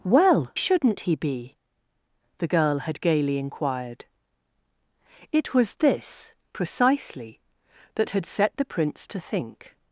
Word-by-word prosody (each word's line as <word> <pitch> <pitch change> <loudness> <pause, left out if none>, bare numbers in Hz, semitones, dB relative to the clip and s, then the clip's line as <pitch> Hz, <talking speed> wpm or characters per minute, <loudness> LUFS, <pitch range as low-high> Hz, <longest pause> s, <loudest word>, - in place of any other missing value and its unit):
"Well, 290 - +5
shouldn't 285 - +3
he 170 -3 +1
be?" 135 -4 -6 0.8
the 170 - -2
girl 155 -3 +2
had 155 +2 -6
gaily 150 -5 +2
inquired. 130 -3 -5 1.3
It 310 -3 0
was 245 -5 +3
this, 295 -3 0 0.2
precisely, 245 - 0 0.6
that 220 - 0
had 195 -1 -2
set 205 +1 0
the 280 - 0
Prince 160 - -2
to 195 - -6
think. 115 -8 -7
165 Hz, 120 wpm, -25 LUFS, -, 1.3 s, Well